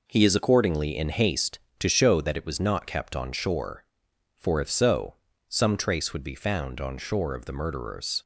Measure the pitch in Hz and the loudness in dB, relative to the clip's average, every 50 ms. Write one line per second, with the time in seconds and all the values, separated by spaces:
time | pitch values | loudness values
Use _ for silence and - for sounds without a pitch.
0 | _ _ - 113 104 101 90 104 - - 127 123 107 95 80 76 76 76 71 67 | _ _ 4 6 6 6 6 4 4 6 6 6 6 4 2 0 0 -2 -2 -2
1 | 78 76 - - 113 98 69 - - - - - _ _ _ _ - 92 - - | -2 -2 0 2 2 2 2 -2 -4 -6 -8 -12 _ _ _ _ -2 0 2 4
2 | - 123 98 80 71 78 73 80 - 82 80 - 92 104 101 87 - - - 76 | 4 4 4 4 2 -2 -4 -4 -6 -8 -4 -2 0 0 0 -2 -4 -6 -6 -6
3 | - - - 71 64 64 65 - - 98 87 76 58 50 50 - _ _ _ _ | -6 -4 -6 -6 -6 -6 -8 -4 -2 -2 -2 -2 -4 -8 -12 -14 _ _ _ _
4 | _ _ _ _ _ _ _ _ - 95 82 76 69 - - - 123 123 95 58 | _ _ _ _ _ _ _ _ -2 0 0 0 0 -2 0 2 4 4 4 2
5 | 50 50 - _ _ _ _ _ _ _ - - 120 107 104 95 - - 90 78 | -2 -8 -14 _ _ _ _ _ _ _ -2 0 2 2 2 0 0 -2 0 0
6 | - - - 76 65 69 65 - - 104 101 87 69 65 62 67 71 65 65 65 | -2 -4 -6 -6 -8 -8 -12 -6 -4 -4 -2 -2 -4 -6 -6 -6 -6 -6 -6 -8
7 | - - 107 104 85 73 65 62 58 - 67 69 78 82 69 65 58 53 50 50 | -6 -4 -4 -2 -2 -4 -4 -6 -8 -8 -6 -4 -4 -4 -4 -6 -8 -8 -10 -10
8 | - - - - _ | -8 -6 -8 -6 _